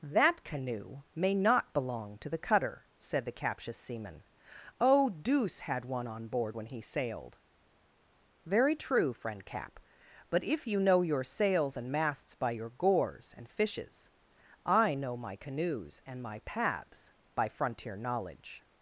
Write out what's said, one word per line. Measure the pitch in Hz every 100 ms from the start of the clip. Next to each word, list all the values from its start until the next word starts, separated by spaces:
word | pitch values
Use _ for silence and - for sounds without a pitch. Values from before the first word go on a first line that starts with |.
"That | 147 170 302 339
canoe | - 147 131 110 95 135 -
may | 160 190
not | 196 196 247 -
belong | 147 127 120 104 101
to | 143
the | 160
cutter," | - 208 127 - _ _
said | - 147
the | 120 -
captious | 135 104 - -
seaman. | - 117 104 78 - _ - - - _
"Oh | 254 277 269
deuce | 160 170 285 214 -
had | - 127
one | 123 127 120
on | 113 113
board | 123 110
when | 110 110
he | 123
sailed." | - 147 123 92 62 - _ _ _ _ _ _ _ _ _ _ 160
"Very | 202 277 302
true, | - 254 151
friend | 117 113 104
Cap; | - 113 - - _ _ - - -
but | 175
if | 190 294 233
you | 202
know | 190 185
your | 175 147
sails | - - 202 180 143 135
and | 123
masts | 147 156 135 - -
by | 127
your | 117 113
gores | 120 185 185 113 71 - -
and | 117
fishes, | - 214 - - - - _ _ _ - -
I | 156 196 214
know | 139 135 123
my | 117 98
canoes | 143 139 175 127 73 - -
and | 127
my | 120 107 -
paths | 220 214 92 - - - _ _
by | - 110
frontier | - 131 113 120 98
knowledge. | 123 123 92 69 - - _ _